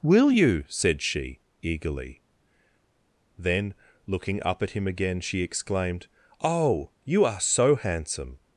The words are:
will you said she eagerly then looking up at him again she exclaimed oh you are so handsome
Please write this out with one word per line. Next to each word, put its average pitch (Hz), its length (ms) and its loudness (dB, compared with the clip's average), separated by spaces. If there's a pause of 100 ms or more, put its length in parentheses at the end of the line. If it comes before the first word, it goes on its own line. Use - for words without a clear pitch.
will 226 280 6
you 131 380 4
said - 340 0
she 65 380 -6 (220)
eagerly 73 600 -6 (1120)
then 92 380 0 (320)
looking 98 360 -4
up - 200 -2
at 98 80 -2
him 98 180 -2
again 92 320 -2
she 90 220 -4
exclaimed 90 640 -4 (320)
oh 151 520 0 (120)
you 185 200 2
are 107 160 0
so 135 340 2
handsome 78 640 -4 (180)